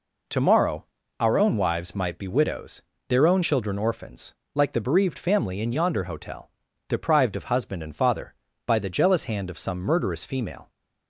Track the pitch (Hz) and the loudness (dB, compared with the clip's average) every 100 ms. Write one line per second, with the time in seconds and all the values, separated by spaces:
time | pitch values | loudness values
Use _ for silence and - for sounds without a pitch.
0 | _ _ _ 127 143 214 98 78 - _ | _ _ _ 0 2 4 2 -2 -10 _
1 | _ _ 113 127 208 113 90 85 87 101 | _ _ 2 4 2 2 0 0 -4 -4
2 | 90 85 95 110 151 67 - - _ _ | -4 -4 -2 0 0 -2 -10 -14 _ _
3 | _ 123 156 190 165 135 104 98 113 - | _ 4 4 4 2 0 0 -2 -2 -4
4 | - - - _ _ - 147 120 107 170 | -10 -12 -12 _ _ 0 2 0 2 2
5 | 196 - - 202 104 95 113 131 175 120 | 2 -2 0 0 0 -2 -2 0 0 0
6 | 90 80 - 58 - _ _ _ _ 117 | -4 -6 -8 -12 -14 _ _ _ _ -4
7 | - 151 127 98 - 127 - 92 80 - | 2 4 4 -2 -2 -2 -2 -6 -8 0
8 | 127 107 - _ _ _ - 113 98 95 | 0 0 -6 _ _ _ 0 0 0 0
9 | 180 180 - 104 95 87 - 90 95 170 | 2 2 0 -4 -4 -4 -4 -4 0 0
10 | 113 82 - 135 117 - - _ _ _ | 0 -4 -4 -4 -4 -8 -18 _ _ _